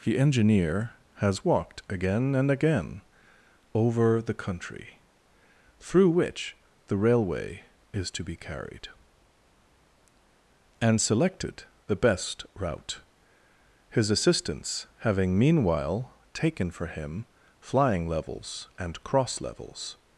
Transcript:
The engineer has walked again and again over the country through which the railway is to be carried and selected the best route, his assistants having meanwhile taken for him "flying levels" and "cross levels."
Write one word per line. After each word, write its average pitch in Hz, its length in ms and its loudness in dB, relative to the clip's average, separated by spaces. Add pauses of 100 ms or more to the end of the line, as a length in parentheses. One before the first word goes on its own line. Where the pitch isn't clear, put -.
The 113 140 0
engineer 107 760 4 (240)
has 98 280 0
walked 127 420 0
again 101 460 0
and 135 160 2
again 135 520 0 (760)
over 113 440 4
the 113 140 -4
country - 720 -10 (760)
through 185 300 4
which - 480 -2 (300)
the 104 100 0
railway 98 680 0 (300)
is 98 180 -4
to - 120 -10
be 85 140 -8
carried - 500 -12 (1900)
and 110 200 4
selected - 640 -2 (220)
the 101 100 0
best - 480 0 (100)
route, - 460 -8 (880)
his 107 200 2
assistants - 760 -2 (120)
having 95 380 2
meanwhile 104 760 2 (200)
taken 104 380 -4
for 85 160 -8
him 80 400 -10 (320)
"flying 113 480 0
levels" - 640 -8 (100)
and 87 240 -8
"cross - 380 -2
levels." - 560 -12 (200)